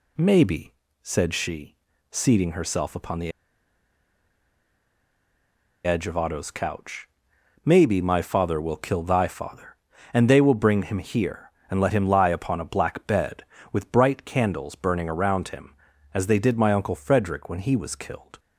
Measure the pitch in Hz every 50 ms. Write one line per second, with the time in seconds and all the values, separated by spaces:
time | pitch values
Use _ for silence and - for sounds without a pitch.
0 | _ _ _ - 156 202 202 180 147 101 80 71 - - _ _ _ _ _ _
1 | _ - - 104 90 80 - - - - 85 76 71 - _ _ _ _ _ _
2 | _ _ - - - 139 120 98 92 85 80 - 80 - - 87 76 - - -
3 | - - 87 85 85 82 - _ _ _ _ _ _ _ _ _ _ _ _ _
4 | _ _ _ _ _ _ _ _ _ _ _ _ _ _ _ _ _ _ _ _
5 | _ _ _ _ _ _ _ _ _ _ _ _ _ _ _ _ - 87 87 82
6 | 82 - 82 85 82 80 80 73 - - _ - 87 78 73 - _ - - -
7 | - _ _ _ _ _ _ _ _ _ _ _ _ 143 170 185 165 117 101 92
8 | 90 90 90 87 82 - - 98 92 85 82 76 80 80 78 - - - 101 87
9 | 82 87 92 92 90 87 - - - - - - - - - _ _ _ _ -
10 | - - - 120 117 117 135 143 143 143 131 104 110 107 104 101 87 - 104 95
11 | - - - 123 95 73 - - - _ _ _ _ _ 95 95 95 95 107 107
12 | 95 95 98 98 95 87 85 80 - - 90 82 80 80 - 98 85 82 - -
13 | _ - 110 92 73 67 - - - _ _ - - - - 107 - _ - 120
14 | 127 135 139 - _ - - 139 117 104 85 71 69 73 - _ - 92 90 87
15 | 85 82 80 82 95 98 98 92 85 - - - - - _ _ _ _ _ _
16 | _ _ - 98 92 98 110 101 101 127 117 113 110 107 101 101 95 - 90 -
17 | - - 139 127 107 87 76 - - - 85 92 95 135 135 113 73 - - -
18 | - - - - - _ - _ _ _ _